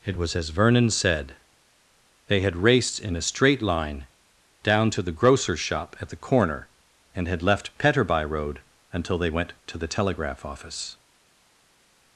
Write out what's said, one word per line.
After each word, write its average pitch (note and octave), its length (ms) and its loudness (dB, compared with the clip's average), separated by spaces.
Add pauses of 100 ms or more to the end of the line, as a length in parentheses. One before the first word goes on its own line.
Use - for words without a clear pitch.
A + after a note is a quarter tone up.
It F2+ 120 -4
was E2+ 200 -4
as D#2+ 140 -4
Vernon A#2 400 4
said. D#2 460 -2 (920)
They G2+ 120 2
had F#2 160 0
raced A2+ 440 2
in F#2 160 -4
a E2 60 -4
straight C3+ 400 2
line D#2 440 -2 (580)
down G#2+ 280 4
to G#2+ 120 -4
the F2+ 100 -4
grocer's G#2+ 480 2
shop - 400 -6
at - 100 -10
the - 60 -14
corner E2+ 520 0 (460)
and F2+ 120 -4
had F2 160 -4
left G2 360 0
Petterby F2 500 2
Road D2+ 320 -6 (320)
until F2 240 -4
they E2+ 140 0
went E2+ 220 -4 (140)
to - 100 -14
the F2 100 -6
telegraph D#2+ 580 -4
office. - 520 -12 (1200)